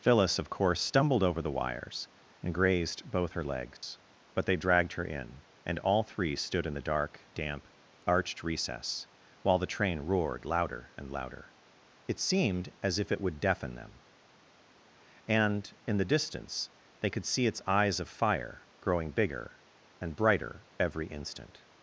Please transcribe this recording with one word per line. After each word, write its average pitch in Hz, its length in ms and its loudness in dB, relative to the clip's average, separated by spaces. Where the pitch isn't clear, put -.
Phyllis, 107 380 4
of 82 100 -6
course, 90 320 2
stumbled 135 400 4
over 82 220 2
the 76 80 -2
wires 64 560 -4
and 87 140 -2
grazed 92 560 2
both 90 240 -2
her 82 120 -6
legs. 65 540 -8
But 92 120 0
they 95 120 2
dragged 87 360 4
her 85 120 -4
in, 67 360 -8
and 85 160 -2
all 107 240 2
three 80 320 -2
stood 82 300 -2
in 76 80 -4
the 71 80 -6
dark, 73 400 -2
damp, 73 360 -8
arched 90 380 0
recess - 640 -6
while 92 160 4
the 87 80 2
train 90 340 0
roared 76 440 0
louder 76 540 -2
and 67 120 -10
louder. 67 440 -10
It 107 100 -2
seemed 104 640 0
as 98 180 0
if 98 100 -2
it 95 120 0
would 82 180 0
deafen 87 360 0
them. 53 260 -16
And, 107 440 2
in 107 100 2
the 95 80 4
distance, - 640 -4
they 104 100 0
could - 160 -4
see 127 200 0
its - 200 0
eyes 98 340 2
of 82 100 -6
fire 71 580 -2
growing 85 320 0
bigger 73 500 -2
and 82 140 -4
brighter 90 500 2
every 80 280 0
instant. 73 560 -12